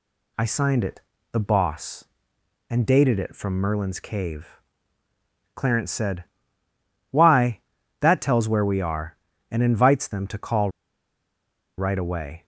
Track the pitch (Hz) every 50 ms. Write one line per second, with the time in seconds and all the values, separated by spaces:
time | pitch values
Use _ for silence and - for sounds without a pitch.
0 | _ _ _ _ _ _ _ - 113 113 - - 143 139 135 127 101 - - -
1 | _ _ _ _ _ _ - 117 101 101 107 98 90 80 76 - - - - -
2 | - _ _ _ _ _ _ _ _ _ _ _ _ _ 117 120 113 95 131 135
3 | 147 135 113 95 90 - - - - 98 92 95 95 101 107 104 101 95 90 -
4 | - - 113 104 92 85 78 76 80 - - _ _ _ _ _ _ _ _ _
5 | _ _ _ _ _ _ _ _ _ _ _ - - 131 120 117 - 76 - -
6 | 113 101 95 90 - _ _ _ _ _ _ _ _ _ _ _ _ _ _ _
7 | _ _ - 143 165 165 147 127 123 123 110 _ _ _ _ _ _ _ _ _
8 | - 156 180 - - 143 127 117 107 110 110 107 104 101 98 95 90 82 80 78
9 | 78 80 _ _ _ _ _ _ _ _ 113 117 123 120 120 101 123 135 143 -
10 | - - - 98 98 98 - 104 - - 117 107 104 101 - _ _ _ _ _
11 | _ _ _ _ _ _ _ _ _ _ _ _ _ _ _ - 95 95 98 92
12 | 90 87 87 85 76 71 80 82 _